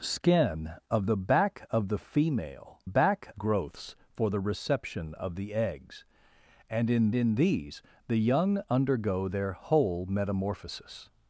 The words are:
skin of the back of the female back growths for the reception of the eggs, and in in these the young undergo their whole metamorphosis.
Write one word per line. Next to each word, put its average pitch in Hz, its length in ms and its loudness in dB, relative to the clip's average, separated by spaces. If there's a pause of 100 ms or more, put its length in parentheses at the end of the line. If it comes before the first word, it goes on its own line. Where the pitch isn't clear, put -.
skin 87 680 2 (160)
of 107 160 0
the 107 120 2
back 131 520 0
of 107 200 0
the 104 80 0
female 110 880 -2
back 143 500 0
growths 101 640 -2 (160)
for 113 180 -2
the 101 100 -2
reception 98 760 -4
of 92 200 -6
the 101 180 -8
eggs, 92 520 -4 (640)
and 113 200 0
in 117 240 4
in 117 240 2
these 110 460 0 (260)
the 113 100 2
young 123 500 2
undergo 110 600 0
their 98 240 -2
whole 92 540 0
metamorphosis. 98 1040 -4 (180)